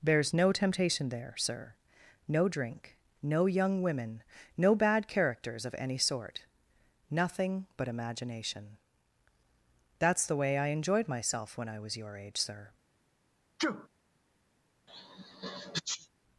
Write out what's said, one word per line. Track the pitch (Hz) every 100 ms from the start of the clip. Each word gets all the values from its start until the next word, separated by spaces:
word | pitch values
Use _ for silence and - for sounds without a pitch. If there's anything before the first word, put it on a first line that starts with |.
There's | 151 151 143
no | 165 190
temptation | 190 190 180 180 - 135
there, | 120 127 -
sir | - 120 113 - _ _ - _ -
no | 156 185
drink | 151 120 - - _ _ _
no | 147 156 185
young | 185 190 190
women | 180 139 113 113 - - -
no | - 185
bad | 214 214 220 208
characters | 208 156 117 - 113
of | 120 -
any | 131 131
sort | - 131 101 - - _ _ _ _ _ _
nothing | 156 175 - 190 190 190 -
but | 123
imagination. | 117 117 117 120 113 110 104 104 110 _ _ _ _ _ _ _ _ _ _ _ _
That's | 165 180 -
the |
way | 147 139 139
I | 147
enjoyed | 156 156 208 214
myself | 123 - 120 107 -
when | 113
I | 107
was | 107 113
your | 107 101
age, | 101 -
sir. | - 104 101 _ _ _ _ _ _ _ _ _ 302 - - _ _ _ _ _ _ _ _ _ _ - - - - - - - - - - - - _ _